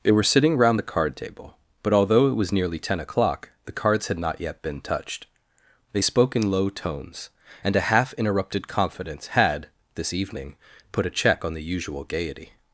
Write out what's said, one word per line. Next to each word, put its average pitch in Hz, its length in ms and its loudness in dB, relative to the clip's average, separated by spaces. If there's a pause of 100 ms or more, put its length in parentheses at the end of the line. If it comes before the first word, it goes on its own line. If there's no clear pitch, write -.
They 107 80 4
were 107 120 6
sitting 147 340 2
round 117 220 4
the - 140 -6
card 78 260 -2
table, - 400 -14 (260)
but 107 100 2
although 107 340 6
it 127 80 0
was 101 180 0
nearly 90 260 0
ten 90 220 -4
o'clock 92 480 -2 (160)
the - 80 -12
cards 107 340 0
had 95 100 -2
not 85 220 -4
yet 80 220 -8
been 73 180 -8
touched. - 480 -6 (640)
They 104 100 0
spoke 123 360 2
in 107 160 2
low 95 180 0
tones, - 640 -8 (320)
and 98 140 0
a 95 100 2
half 120 260 4
interrupted 101 540 -2
confidence 90 600 -4
had, 78 400 2 (280)
this - 180 -6
evening, 87 440 -6 (340)
put 92 140 0
a 90 100 -4
check - 300 2
on 82 80 -4
the 80 100 -8
usual 78 400 -6
gaiety. 78 480 -8 (220)